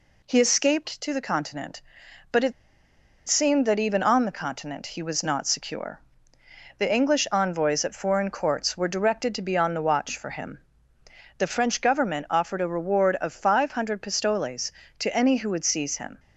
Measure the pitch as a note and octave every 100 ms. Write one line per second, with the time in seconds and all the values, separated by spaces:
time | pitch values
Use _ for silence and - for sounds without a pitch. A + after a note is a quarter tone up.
0 | _ _ - B3 B3 - C#4 D4+ - -
1 | - C4+ B3+ E3 D3+ C#3+ - - - -
2 | - - - A#3+ B3+ - _ _ _ _
3 | _ _ - - D4+ C#4+ A3+ G#3+ A3 G3
4 | G#3 B3 A3 - C#3+ C3 D3+ C#3+ - -
5 | E3 D#3 D#3+ C#3 - - - - - -
6 | _ _ _ _ - - - _ G3 A3+
7 | C#4 C#4+ - G3 F#3+ E3+ D3+ D3 - -
8 | F#3+ G3 G3 - D#3 C#3+ - - F3+ F#3+
9 | G#3+ A3 B3 G#3+ F#3 F3+ E3+ E3 D#3 D3
10 | - - C#3+ - - D3 _ _ _ _
11 | - - - _ F#3 - A#3+ - A#3+ C#4
12 | A#3 D3+ - E3 E3+ F#3 F3+ E3+ F3 G3+
13 | F#3+ F#3 E3+ - G3 G#3+ C#4+ A#3+ A3 G#3
14 | - - G#3+ G#3+ C#3+ B2+ - - - _
15 | - A3+ B3+ B3+ G#3+ F3 - D#3+ C#3+ -
16 | - - _